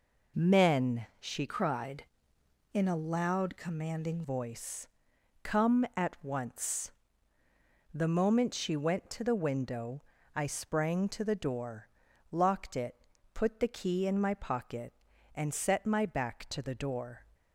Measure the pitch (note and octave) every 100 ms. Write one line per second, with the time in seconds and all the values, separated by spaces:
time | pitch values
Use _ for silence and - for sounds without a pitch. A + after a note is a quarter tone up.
0 | _ _ _ - E3+ F#3+ F3+ C#3 B2+ A#2+
1 | A2 _ - - C#3 - F3 B2 B2 C#3+
2 | - _ _ _ _ _ _ G#3 F#3+ E3
3 | D#3 E3 F3 F#3+ F#3 - F3+ D#3+ D#3+ D#3+
4 | D#3+ E3 D3 C3 A#2+ A#2 - - - _
5 | _ _ _ _ - G#3+ A3+ B3 B3 -
6 | F3 - C#3+ C#3 B2 - - - - _
7 | _ _ _ _ _ _ _ _ _ D3+
8 | D#3+ E3+ F#3+ A3+ B3 - - D3+ D3+ G3
9 | - - A#3 A3+ D#3 C3+ B2 A#2+ A#2 C3+
10 | - _ _ D3+ D3 - - D#3 D#3 F3+
11 | G3 - G#3+ G#3 D3 B2 A#2+ A2 - _
12 | _ _ _ D#3+ F#3 F#3+ - C3 A#2+ -
13 | _ _ _ - A3+ - A#3+ - F#3 F3+
14 | F#3+ G3 G3+ G3+ - B2+ - A#2 A#2+ _
15 | _ _ _ - D3+ - - G3 G#3+ G#3+
16 | G#3+ C#3+ A#2+ - - - C3+ A#2 C#3 B2
17 | B2 A#2 - _ _